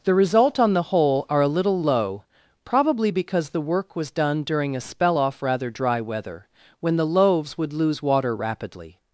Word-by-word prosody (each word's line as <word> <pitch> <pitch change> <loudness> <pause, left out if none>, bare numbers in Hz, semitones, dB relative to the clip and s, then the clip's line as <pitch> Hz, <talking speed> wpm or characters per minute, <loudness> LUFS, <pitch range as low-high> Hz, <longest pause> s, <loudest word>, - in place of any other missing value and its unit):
The 190 -1 +3
result 225 +9 +4
on 225 -4 +5
the 175 -1 +2
whole 145 -6 +1
are 145 0 +3
a 145 - +4
little 185 +5 0
low, 110 - -1 0.4
probably 250 -5 +2
because 180 -4 -2
the 165 - -3
work 180 +6 -3
was 160 -4 -5
done 150 0 -1
during 145 -2 -2
a 130 - -5
spell 175 +6 0
off 135 0 -1
rather 130 -2 -2
dry 120 +1 -1
weather, 110 -4 -9 0.3
when 165 0 0
the 160 -1 +1
loaves 170 -4 +2
would 155 -2 -4
lose 155 -1 -1
water 135 -4 +1
rapidly. 100 -6 -8
150 Hz, 190 wpm, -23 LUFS, 130-180 Hz, 0.4 s, on